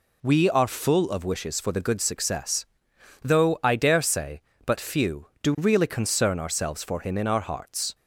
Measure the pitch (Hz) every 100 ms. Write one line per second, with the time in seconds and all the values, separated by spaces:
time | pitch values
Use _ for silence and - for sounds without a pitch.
0 | _ _ 127 151 180 135 127 - - 165
1 | 180 95 87 90 80 - - 92 90 107
2 | - - - 85 - - - _ _ _
3 | - - 127 156 160 160 123 120 139 165
4 | - 98 73 76 _ _ - 117 - 156
5 | 104 73 - _ 147 147 196 214 165 -
6 | 107 - 107 87 80 - 82 76 - 87
7 | 95 95 107 110 92 78 - - - -